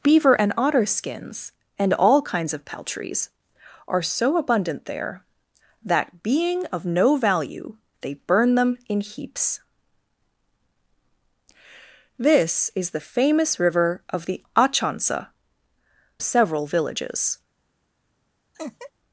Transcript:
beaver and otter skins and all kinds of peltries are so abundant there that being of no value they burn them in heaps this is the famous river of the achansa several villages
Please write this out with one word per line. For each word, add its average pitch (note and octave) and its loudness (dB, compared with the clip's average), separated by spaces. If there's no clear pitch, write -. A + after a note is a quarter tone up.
beaver D4 6
and G#3 2
otter C4 2
skins - -8
and G3 2
all B3 6
kinds E3+ -4
of - -10
peltries - -8
are F3+ 0
so B3+ 0
abundant F#3 0
there - -8
that E3+ -2
being F4 0
of F3 -6
no F#3+ 4
value G3 -2
they C#3+ -6
burn A#3+ 4
them B3 2
in G#3 0
heaps - -8
this A#3 2
is F#3 -4
the D#3 -6
famous D4+ 0
river E3+ 0
of E3+ -6
the - -6
achansa - 0
several D#3+ 0
villages - -4